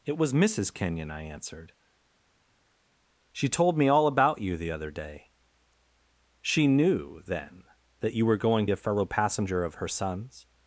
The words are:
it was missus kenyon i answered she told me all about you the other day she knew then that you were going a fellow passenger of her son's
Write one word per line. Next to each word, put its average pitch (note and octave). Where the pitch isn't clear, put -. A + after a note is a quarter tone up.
it D3
was D#3
missus E3
kenyon E2
i D2+
answered D#2
she -
told E3+
me C#3+
all D3+
about C#3
you F2+
the E2
other D#2
day D2+
she D#3
knew C3+
then F2
that G#2+
you A2+
were A2
going A2+
a G2
fellow G#2
passenger F#2+
of E2
her F#2
son's G2